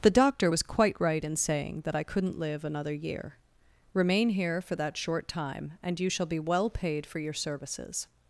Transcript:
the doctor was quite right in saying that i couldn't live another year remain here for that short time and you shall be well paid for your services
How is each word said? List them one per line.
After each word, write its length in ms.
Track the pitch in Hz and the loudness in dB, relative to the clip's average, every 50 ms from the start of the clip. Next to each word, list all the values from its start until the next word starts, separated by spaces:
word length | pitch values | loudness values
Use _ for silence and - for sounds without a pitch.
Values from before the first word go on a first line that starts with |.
the 80 | - 214 | 8 8
doctor 400 | 185 247 262 277 269 - 196 | 8 8 6 6 4 2 2
was 160 | 170 165 165 | 2 2 2
quite 320 | - - - - 220 202 - - | -2 -2 2 4 4 4 4 2
right 240 | 175 165 156 156 151 | 0 2 2 0 -2
in 100 | 151 160 | -2 -2
saying 480 | - - - 156 147 143 147 160 160 156 | -2 0 0 0 -2 -2 -4 -8 -6 -6
that 100 | 156 151 | -4 -4
i 100 | 151 156 | -4 -4
couldn't 340 | - - 202 185 185 - | -2 -2 0 0 0 -2
live 260 | - 165 151 151 147 156 | -2 -4 -4 -4 -4 -4
another 300 | 151 151 147 147 151 151 | -4 -4 -4 -4 -4 -4
year 440 | 147 160 160 156 - - - - - _ _ _ _ _ - _ _ _ _ _ | -4 -4 -6 -6 -6 -8 -12 -14 -18 _ _ _ _ _ -20 _ _ _ _ _
remain 340 | 190 180 180 185 208 233 233 | 2 4 6 6 4 4 4
here 320 | 202 196 180 170 165 180 | 4 2 2 2 0 -2
for 140 | 180 - 175 | -2 -4 -4
that 200 | 160 151 151 - | -2 -2 -4 -4
short 320 | - - - 165 165 - | -4 -4 -2 -2 -2 -4
time 460 | - - 170 151 151 165 - 143 147 160 - | -4 -6 -4 -4 -4 -4 -6 -8 -10 -12 -6
and 180 | - 180 175 165 | -4 -4 -2 0
you 120 | 185 185 | 0 0
shall 160 | - - 180 | 0 0 -2
be 120 | 160 165 160 | -2 -2 -4
well 300 | 156 165 175 180 208 233 | 0 2 2 2 2 0
paid 380 | - - - 170 151 151 147 | -2 -2 -2 -2 -2 -2 -6
for 120 | - - 165 | -6 -8 -6
your 140 | 151 151 | -6 -4
services 720 | 151 - - 156 147 139 143 - - - - - 175 - - _ _ _ _ | -6 -4 -4 -4 -6 -6 -8 -10 -10 -10 -10 -8 -8 -8 -8 _ _ _ _